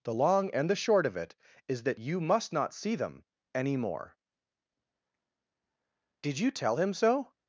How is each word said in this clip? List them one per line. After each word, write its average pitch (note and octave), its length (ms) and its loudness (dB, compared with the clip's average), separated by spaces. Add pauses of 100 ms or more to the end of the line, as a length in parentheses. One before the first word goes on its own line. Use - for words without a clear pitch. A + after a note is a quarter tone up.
"The A#2 100 -4
long F3+ 400 2
and C#3+ 180 0
the G3+ 60 2
short G3 300 4
of F#2 120 -2
it E2+ 180 -8 (320)
is B2 160 -4
that A#2+ 160 0
you D3 240 -4
must F#3 320 0
not C#3 200 -2
see A3 220 -4
them F2 280 -6 (300)
any C3+ 240 -2
more." G#2 400 -6 (2000)
"Did C#3+ 180 -4
you B3 120 2
tell A#2+ 260 0
him F#3+ 160 0
so?" B3 400 2 (160)